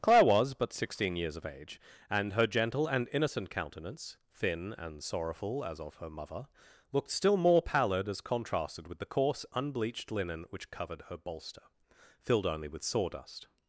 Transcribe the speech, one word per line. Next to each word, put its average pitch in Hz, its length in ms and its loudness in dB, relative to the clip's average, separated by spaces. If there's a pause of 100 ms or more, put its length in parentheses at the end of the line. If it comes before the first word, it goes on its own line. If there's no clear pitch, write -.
Claire 220 240 10
was 123 300 6
but - 180 -2
sixteen 98 420 0
years 82 220 -2
of 80 80 -12
age, 71 340 -12 (300)
and 101 240 0
her 113 140 4
gentle 117 400 2
and 131 240 0
innocent 139 400 0
countenance, 85 680 -8 (160)
thin 92 440 -2
and 78 260 -10
sorrowful 98 600 -4
as 82 160 -8
of 78 180 -10
her 82 140 -10
mother, 80 380 -10 (460)
looked 139 160 -2
still 202 260 2
more 175 260 6
pallid 101 460 0
as 98 140 -6
contrasted 85 680 -4
with 82 100 -10
the - 80 -8
coarse, 135 460 -2
unbleached 127 580 -4
linen 85 400 -4
which - 200 -12
covered 82 320 -8
her 87 160 -10
bolster, - 460 -12 (540)
filled 107 280 0
only 78 220 -2
with 76 140 -8
sawdust. - 680 -4 (200)